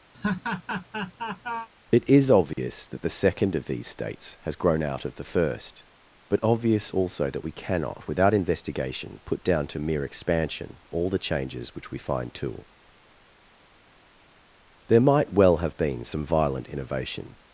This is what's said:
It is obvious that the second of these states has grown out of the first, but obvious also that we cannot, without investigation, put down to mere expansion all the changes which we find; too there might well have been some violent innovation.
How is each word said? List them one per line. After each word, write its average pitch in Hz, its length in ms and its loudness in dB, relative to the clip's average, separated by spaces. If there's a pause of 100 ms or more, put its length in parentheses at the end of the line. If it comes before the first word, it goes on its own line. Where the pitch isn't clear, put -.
(1900)
It 120 180 4
is 135 220 6
obvious 69 560 0
that - 160 -12
the 82 80 -2
second 95 460 2
of 71 100 -4
these 62 220 -6
states - 540 -8
has 76 160 -6
grown 80 260 2
out 69 220 -4
of 65 100 -6
the - 80 -12
first, 73 640 -2 (420)
but - 160 2
obvious 113 480 2
also 87 400 0
that 69 140 -8
we 78 80 -4
cannot, 78 560 -4
without 92 260 4
investigation, 80 920 -2
put - 200 -4
down 78 240 2
to - 120 -8
mere 76 240 -2
expansion - 760 -2 (120)
all 87 220 -2
the 92 80 0
changes 65 560 -4
which - 160 -12
we 65 80 -8
find; 62 340 -4
too - 320 -8 (2250)
there 113 140 8
might 139 320 4
well 92 240 8
have 80 200 -2
been 67 260 -2
some 78 220 -4
violent 71 420 0
innovation. 65 680 -8 (180)